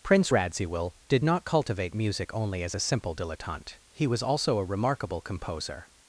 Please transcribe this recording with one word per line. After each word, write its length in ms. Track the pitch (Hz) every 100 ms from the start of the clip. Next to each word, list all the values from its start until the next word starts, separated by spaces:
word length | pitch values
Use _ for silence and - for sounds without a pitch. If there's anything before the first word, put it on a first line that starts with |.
Prince 280 | - 196 185
Radziwill 640 | 120 90 - 85 85 87 - -
did 160 | 131
not 240 | 151 175 -
cultivate 480 | 160 131 101 92
music 380 | 104 107 95 90
only 280 | 113 107 92
as 140 | 87
a 60 | 90
simple 340 | - 123 90
dilettante, 640 | 82 85 80 - 78 - - -
he 160 | - 147
was 140 | 120
also 360 | 120 143 - 113
a 60 |
remarkable 560 | 92 98 120 139 95 85
composer. 680 | - 92 - 80 - 71 - -